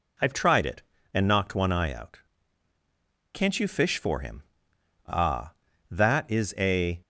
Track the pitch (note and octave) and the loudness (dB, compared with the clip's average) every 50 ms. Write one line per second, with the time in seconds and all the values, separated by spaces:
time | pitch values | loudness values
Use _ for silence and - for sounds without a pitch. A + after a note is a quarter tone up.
0 | _ _ _ _ - C3+ - - - E3+ D#3 A#2+ D2+ B1+ - - _ _ _ _ | _ _ _ _ -4 -2 -2 0 2 4 4 4 2 -2 -6 -8 _ _ _ _
1 | _ _ - - G2+ G2 G#2 G#2 G2+ - - G2 F#2+ F#2 F2+ F2 E2+ D2+ B1+ A1+ | _ _ 0 2 4 4 4 4 2 0 0 0 2 2 2 0 -2 -2 -4 -10
2 | A1 - - - _ _ _ _ _ _ _ _ _ _ _ _ _ _ _ _ | -14 -18 -20 -20 _ _ _ _ _ _ _ _ _ _ _ _ _ _ _ _
3 | _ _ _ _ _ _ - - F#3 G3+ G3 - G#3+ F#3+ - - C#3 C3 - - | _ _ _ _ _ _ -4 -2 0 0 0 0 -4 -4 0 -2 0 0 -2 -4
4 | - G2+ D2+ C#2 C#2 A#1 G#1+ A#1 - _ _ _ _ _ _ _ _ _ _ _ | -2 -2 -2 -2 -4 -10 -12 -14 -18 _ _ _ _ _ _ _ _ _ _ _
5 | _ - - E2+ E2+ D#2+ C2+ A#1 A1 - _ _ _ _ _ _ _ _ - F2 | _ -6 -2 0 0 0 0 -2 -6 -12 _ _ _ _ _ _ _ _ 0 2
6 | G#2 A2+ C3 D3+ - - A2 A2+ G#2+ F#2 - G2 F#2+ F#2+ F#2 F#2 F2 F2 E2+ E2+ | 2 4 4 0 -2 -2 -2 -2 -2 -4 -4 -2 0 2 2 2 0 0 -2 -4
7 | _ | _